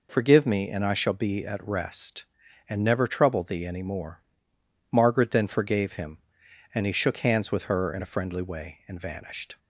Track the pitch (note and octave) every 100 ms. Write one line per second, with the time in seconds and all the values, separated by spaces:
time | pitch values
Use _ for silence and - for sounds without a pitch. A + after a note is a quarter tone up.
0 | _ - A#2+ D3+ C#3 G2+ G2 G2+ G2+ G2
1 | - F#2+ G#2+ G2+ F#2+ G#2 - F#2+ E2+ -
2 | - - - _ _ _ - G#2 G#2+ A#2+
3 | B2 - C#3+ A#2 F2 F2 F2 F2+ F#2 G2
4 | D2+ - _ _ _ _ _ _ _ A#2
5 | A#2+ A#2+ A#2+ A#2 G#2 - G2+ G#2 G2 -
6 | D#2 D#2+ _ _ _ - _ A2 G2+ F#2+
7 | C#3 - B2 A2 G2+ G2+ - F#2+ F#2 F#2+
8 | F2+ - F#2 F2+ F2+ E2 D#2+ - - F2+
9 | E2+ D2+ - - - -